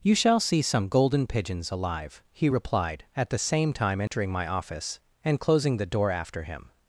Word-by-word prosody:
"You 210 +2 +6
shall 230 +2 +6
see 170 -7 +2
some 120 -5 +1
golden 135 +4 +3
pigeons 90 -6 -4
alive," 85 -5 -6
he 155 -3 +1
replied, 90 - -1
at - - 0
the - - -2
same 155 -2 +1
time 100 -4 0
entering 105 -1 -2
my 90 -2 -3
office - - -5 0.3
and 150 -2 +3
closing 150 -5 +3
the 105 - -2
door 100 +2 0
after 85 -2 -5
him. 80 -3 -13
105 Hz, 190 wpm, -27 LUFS, 90-145 Hz, 0.3 s, You